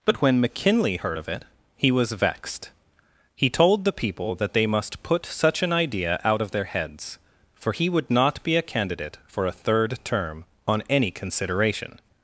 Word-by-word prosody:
But 215 - +2
when 130 -3 +5
McKinley 195 - +2
heard 80 -2 -4
of 75 - -10
it - - -5 0.3
he 135 -2 +4
was 125 -2 +2
vexed. 110 - -2 0.6
He 135 - +3
told 190 - +5
the 200 - +3
people 95 -5 -4
that 105 +2 -2
they 110 -1 +4
must 105 -1 -2
put 170 0 0
such 160 +2 +1
an 180 -1 +1
idea 100 - 0
out 110 0 +3
of 105 - -4
their 100 -2 -2
heads, 75 -3 -6 0.4
for - - -2
he 170 - 0
would 160 -7 0
not 130 +4 +3
be 165 0 +3
a - - +3
candidate 95 - -4
for 95 - -3
a 90 - -1
third 110 +6 0
term 85 -8 -3 0.2
on 110 0 +1
any 135 -7 +3
consideration. 95 +3 -2
110 Hz, 185 wpm, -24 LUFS, 95-155 Hz, 0.6 s, when